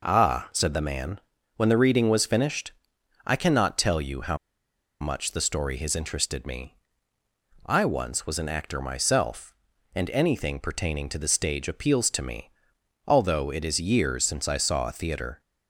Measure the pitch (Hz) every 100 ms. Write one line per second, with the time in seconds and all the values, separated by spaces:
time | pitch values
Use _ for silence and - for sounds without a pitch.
0 | 87 104 90 60 - - 85 76 73 67
1 | 67 101 _ _ _ - 110 113 131 123
2 | 113 110 - 107 147 - - - _ _
3 | _ _ - 135 180 139 98 - 113 80
4 | 69 65 - 78 _ _ _ _ _ _
5 | 73 67 - 82 - 78 69 65 76 82
6 | 78 80 - 67 69 64 69 _ _ _
7 | _ _ _ _ _ - - 160 185 69
8 | 62 - - 78 78 78 - 69 65 65
9 | - 131 60 - - _ _ _ _ -
10 | 92 117 170 123 73 69 - - 85 73
11 | 71 78 73 - 82 71 69 - 147 135
12 | 117 - 65 58 - _ _ _ _ _
13 | - 143 92 78 69 73 78 - 87 120
14 | 73 64 - 76 - 71 - 76 58 -
15 | 82 73 60 62 _ _